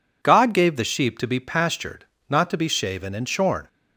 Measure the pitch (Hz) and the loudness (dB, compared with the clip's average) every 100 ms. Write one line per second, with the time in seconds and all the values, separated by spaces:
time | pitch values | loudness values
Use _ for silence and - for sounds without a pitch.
0 | _ _ - 185 247 190 175 139 107 - | _ _ 4 6 6 4 2 2 -4 0
1 | 127 - 117 123 - 165 170 - - - | -2 -2 -4 -4 -4 -2 -2 -4 -10 -12
2 | - _ _ 143 175 160 160 - 101 95 | -20 _ _ -2 0 -2 -2 -2 -4 -6
3 | 95 101 127 - 190 90 - _ _ | -8 -8 -6 0 0 0 -8 _ _